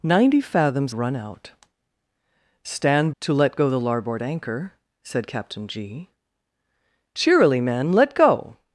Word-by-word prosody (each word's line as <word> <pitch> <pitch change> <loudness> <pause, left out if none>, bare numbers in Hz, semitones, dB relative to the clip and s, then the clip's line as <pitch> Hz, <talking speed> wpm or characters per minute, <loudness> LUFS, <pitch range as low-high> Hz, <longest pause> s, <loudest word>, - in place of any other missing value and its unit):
Ninety 240 - +4
fathoms 140 - -1
run 120 +4 -4
out. 105 -6 -13 1.1
"Stand 145 +2 0
to 155 - -2
let 140 -1 +2
go 145 -3 +1
the 130 - -1
larboard 120 -1 -4
anchor," 155 +5 -7 0.3
said - - -6
Captain 105 0 -10
G; 110 - -12 1.0
"Cheerily, 320 - +4
men 125 +7 -2
let 275 +7 +4
go!" 315 -3 +3
140 Hz, 125 wpm, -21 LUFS, 120-170 Hz, 1.1 s, Ninety